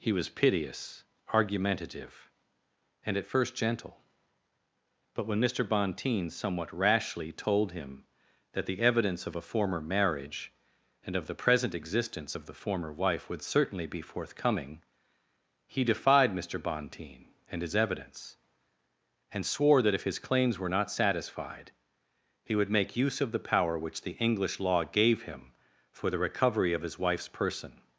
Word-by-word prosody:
He 115 - +1
was 90 -5 -1
piteous, - - 0 0.3
argumentative, 100 -3 -1 0.7
and 105 - -1
at 100 - -2
first 130 -1 +1
gentle; 115 -2 -3 1.1
but - - -4
when 105 -1 0
Mister 125 +1 +2
Bonteen 100 -2 0
somewhat 85 0 -4
rashly 95 -4 +2
told 100 +3 0
him 70 -6 -11 0.5
that - - -2
the 95 0 -4
evidence 115 -7 +3
of - - -7
a 85 0 -6
former 100 -5 0
marriage 80 -4 -1 0.5
and - - -6
of - - -2
the - - -7
present 125 -4 +4
existence 85 0 -3
of - - -8
the - - -13
former 85 -6 -4
wife 90 +1 -1
would - - -6
certainly - - +1
be - - -7
forthcoming, 75 +4 -4 0.8
he 130 - -1
defied 125 +1 +6
Mister 85 -2 -4
Bonteen 75 -3 -8 0.2
and 85 - -5
his 85 +4 -3
evidence, 110 -2 -2 1.0
and - - -3
swore 145 -2 +6
that 105 -4 +3
if - - -1
his 95 - -2
claims 125 -6 +2
were 90 -1 -2
not 105 +1 +1
satisfied, 100 -5 -2 0.7
he 110 - -2
would 105 -1 +2
make 105 +1 +1
use 135 +2 +1
of 135 -5 +1
the 115 - -4
power 85 -1 +2
which 80 0 -6
the 90 -1 -8
English 115 -5 +1
law 90 -3 +2
gave 110 +8 +4
him 65 -6 -13 0.4
for - - -2
the - - -1
recovery 85 - +2
of 85 - -1
his 85 - -7
wife's - - 0
person. - - -4
100 Hz, 155 wpm, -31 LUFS, 85-115 Hz, 1.1 s, defied